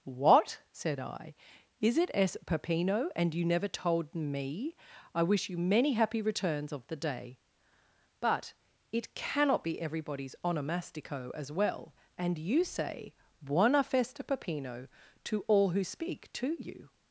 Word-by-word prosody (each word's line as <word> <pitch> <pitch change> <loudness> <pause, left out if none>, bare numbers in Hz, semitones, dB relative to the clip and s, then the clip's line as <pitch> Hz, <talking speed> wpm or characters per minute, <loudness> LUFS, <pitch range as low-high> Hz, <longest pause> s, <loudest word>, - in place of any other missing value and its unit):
"What?" 135 - +6
said - - -3
I, - - -9 0.4
"is 225 +5 +3
it 350 +2 +4
S. 195 -2 +3
Peppino 175 - +1
and 170 -2 +1
you 170 0 0
never 175 +4 +2
told 170 -4 -1
me? 150 - -4 0.4
I 170 0 +3
wish 200 +3 +2
you 180 - -6
many 215 +11 +4
happy 225 -1 +2
returns 170 -9 -1
of 135 -5 -8
the 160 - -5
day. 130 -5 -5 0.8
But - - 0 0.4
it 230 +1 -3
cannot 290 -1 +2
be 165 0 -3
everybody's 150 -4 -5
onomastico 155 -5 -3
as 145 -2 -7
well, 200 +7 -1 0.2
and 175 -2 -1
you 230 - +3
say 365 - -5 0.3
'Buona 200 - +5
festa, 260 +1 -1
Peppino' 140 - -4 0.4
to 210 -2 -2
all 200 -3 +6
who 195 +2 +1
speak 330 - -6
to 290 +7 -2
you." - - -12
175 Hz, 145 wpm, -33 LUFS, 150-220 Hz, 0.8 s, What